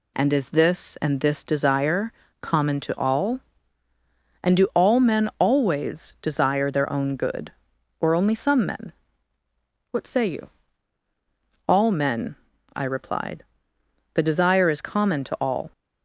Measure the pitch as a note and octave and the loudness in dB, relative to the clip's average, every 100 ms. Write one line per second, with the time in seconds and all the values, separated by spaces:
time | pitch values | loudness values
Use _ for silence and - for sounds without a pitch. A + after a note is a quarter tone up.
0 | _ - C#3+ C#3+ C3 D#3+ E3 F3+ - - | _ -2 2 0 0 2 2 2 -8 -6
1 | D3 C#3 D3 D3+ - D3+ C#3+ C3+ D3 F3+ | -2 0 0 -2 -4 0 2 2 0 -2
2 | A3+ _ _ _ - D#3+ D3 C#3+ - - | -4 _ _ _ -2 0 0 -2 -4 -4
3 | C3 C3+ G3+ C4 _ _ _ _ _ _ | 0 0 -2 -6 _ _ _ _ _ _
4 | _ _ _ _ F3+ F3+ F#3+ F3 F#3 A#3+ | _ _ _ _ 2 4 4 4 4 4
5 | B3 A3 G#3+ _ F#3+ C#4 A3 D3 C3 D#3+ | 4 2 -2 _ 2 4 2 0 -4 -8
6 | - - D#3 D3 C3+ C#3 C#3 C#3 C#3 C#3 | -14 -8 -6 0 0 0 0 0 -2 -2
7 | C#3 C3+ - - - _ _ _ _ _ | -2 -2 -4 -4 -10 _ _ _ _ _
8 | D#3+ E3 G3+ A3 - C#4+ F3 - - _ | 0 2 0 0 0 0 0 -4 -12 _
9 | _ _ _ _ _ _ _ _ _ A#3+ | _ _ _ _ _ _ _ _ _ -8
10 | - B3+ A3 D3 - _ _ _ _ _ | -4 -2 -2 -4 -12 _ _ _ _ _
11 | _ _ _ _ _ _ - F#3 A3+ F3 | _ _ _ _ _ _ 2 2 4 0
12 | C#3+ A#2 G#2+ D3+ _ _ _ - C3+ C3+ | -2 -2 -6 -10 _ _ _ -8 -6 -6
13 | - - - - - _ _ _ _ _ | -6 -6 -6 -12 -18 _ _ _ _ _
14 | _ - D#3 D#3 F3+ F#3+ F3+ D3+ - G#3 | _ -2 0 2 2 4 2 0 -4 -2
15 | G3+ D3+ C3+ - C3+ B2+ - _ _ _ | 0 -2 -4 -4 -2 -4 -8 _ _ _